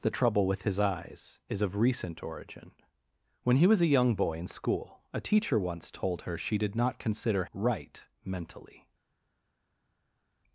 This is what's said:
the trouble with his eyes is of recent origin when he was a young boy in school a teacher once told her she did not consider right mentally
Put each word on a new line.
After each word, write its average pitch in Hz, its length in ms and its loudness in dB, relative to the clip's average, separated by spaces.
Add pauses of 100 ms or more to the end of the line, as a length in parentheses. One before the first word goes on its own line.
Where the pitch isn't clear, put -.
the - 80 0
trouble 104 380 2
with 95 160 -2
his 98 160 0
eyes - 680 -4
is 98 140 -4
of 98 140 0
recent 107 480 0
origin 80 480 -12 (720)
when 123 140 4
he 160 100 6
was 202 140 6
a 170 60 6
young 127 280 4
boy 87 220 0
in 87 100 -6
school - 540 -4 (120)
a - 80 -4
teacher 208 380 2
once 87 320 -4
told 90 320 -4
her 87 140 -4
she - 200 -2
did 104 180 0
not 120 240 0
consider 104 520 0
right 98 520 -2 (200)
mentally - 640 -10 (1700)